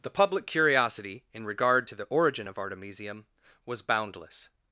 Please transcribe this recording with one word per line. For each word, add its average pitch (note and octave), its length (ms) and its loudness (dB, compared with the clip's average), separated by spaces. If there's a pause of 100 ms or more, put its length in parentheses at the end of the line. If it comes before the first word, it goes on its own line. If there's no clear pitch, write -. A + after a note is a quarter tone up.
The - 60 -6
public G3 380 2
curiosity B2 840 2
in A2 140 -12
regard B2 420 2
to A#2 80 -14
the G2+ 100 -10
origin C3+ 420 0
of F#2+ 100 -12
artemisium G2+ 720 -10 (400)
was A#2+ 160 -8
boundless. G2+ 640 -4 (240)